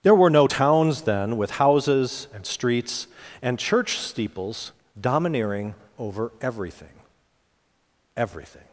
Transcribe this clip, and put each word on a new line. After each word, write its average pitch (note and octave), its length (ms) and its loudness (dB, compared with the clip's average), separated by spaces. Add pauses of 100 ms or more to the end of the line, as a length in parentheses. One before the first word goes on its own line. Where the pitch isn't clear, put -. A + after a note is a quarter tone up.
There G#3 120 8
were F3+ 160 6
no D3+ 160 6
towns D3 560 2
then G#2 340 -2
with G#2 160 -4
houses C#3 800 2
and G2 120 -16
streets, - 640 -4 (340)
and B2 180 -4
church - 400 -2
steeples - 720 -8 (300)
domineering A2+ 760 -2 (220)
over A2 340 -6 (100)
everything G2+ 460 -8 (1300)
everything. F#2+ 460 -8 (100)